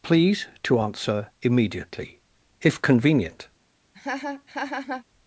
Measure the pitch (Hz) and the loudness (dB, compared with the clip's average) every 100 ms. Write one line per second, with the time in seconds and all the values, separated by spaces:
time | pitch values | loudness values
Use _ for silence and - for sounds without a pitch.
0 | - 165 175 202 - - - 120 107 104 | 2 4 4 0 -6 -10 0 2 0 -4
1 | - 104 104 _ 123 123 107 90 - - | -4 -4 -6 _ 0 2 2 -2 -12 -14
2 | - - _ _ _ _ 165 - - 123 | -14 -18 _ _ _ _ 0 2 2 4
3 | 139 151 80 - - _ _ _ _ - | 4 2 0 -10 -20 _ _ _ _ -16
4 | 277 269 285 277 _ 277 269 277 262 262 | -10 -8 -8 -12 _ -10 -8 -8 -8 -12
5 | _ _ | _ _